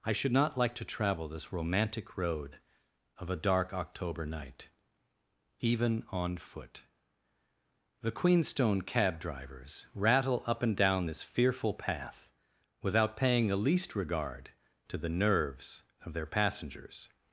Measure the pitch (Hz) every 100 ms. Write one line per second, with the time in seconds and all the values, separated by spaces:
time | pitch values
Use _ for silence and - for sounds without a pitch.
0 | 117 110 135 127 147 127 120 - 110 -
1 | 104 90 78 78 - 90 82 92 110 -
2 | - - 87 80 69 - _ _ _ _
3 | _ - 87 90 98 92 90 92 87 -
4 | 87 82 90 80 67 - - _ _ _
5 | _ _ _ _ _ _ 117 117 117 113
6 | - 92 87 90 - - - - _ _
7 | _ _ _ _ _ _ _ _ _ _
8 | 113 - 175 175 156 - 117 98 - 123
9 | 98 82 82 69 65 65 65 - - 101
10 | 104 131 131 123 - 117 117 101 98 95
11 | 85 78 - - 127 127 110 - - 78
12 | 69 - - _ _ _ _ _ 98 104
13 | 110 - 131 123 110 98 117 180 - 107
14 | 80 82 71 67 69 _ _ _ - 80
15 | 80 87 104 92 73 65 - - _ _
16 | 95 80 78 107 104 - 76 - - -
17 | - _ _